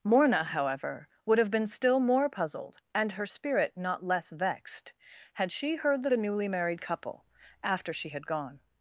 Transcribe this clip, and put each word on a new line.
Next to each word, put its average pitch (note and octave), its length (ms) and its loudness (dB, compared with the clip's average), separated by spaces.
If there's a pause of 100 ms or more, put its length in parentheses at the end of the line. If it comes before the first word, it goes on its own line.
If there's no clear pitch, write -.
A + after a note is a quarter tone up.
Morna, A3 400 6
however, C#3+ 640 -2 (200)
would A3 100 6
have A3 140 2
been A3 160 0
still B3+ 320 2
more B3+ 280 4
puzzled, D#3+ 500 -6 (180)
and G#3+ 160 0
her G3 160 -6
spirit B3 480 -2
not F3+ 280 -4
less F3+ 280 0
vexed, - 640 -4 (400)
had F#3+ 180 -2
she D4+ 240 -2
heard C#4+ 260 0
the C4+ 80 -2
the B3 100 4
newly G#3 300 -2
married F3 340 -2
couple - 440 -6 (380)
after F#3 300 -2
she - 160 -8
had D3 160 -8
gone. D3 360 -6 (180)